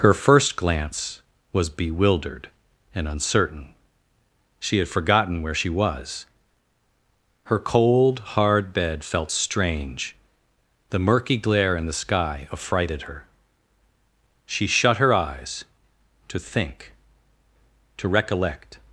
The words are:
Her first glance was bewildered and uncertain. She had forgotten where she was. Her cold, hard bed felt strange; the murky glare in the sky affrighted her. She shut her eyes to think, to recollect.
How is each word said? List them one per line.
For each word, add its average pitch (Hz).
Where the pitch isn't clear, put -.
Her 98
first -
glance 78
was 87
bewildered 85
and 80
uncertain. 76
She -
had 90
forgotten 90
where 78
she -
was. 85
Her 110
cold, 123
hard 104
bed 80
felt -
strange; 76
the 98
murky 123
glare 101
in 82
the 80
sky 76
affrighted 82
her. -
She -
shut 117
her 131
eyes 71
to 98
think, -
to -
recollect. 92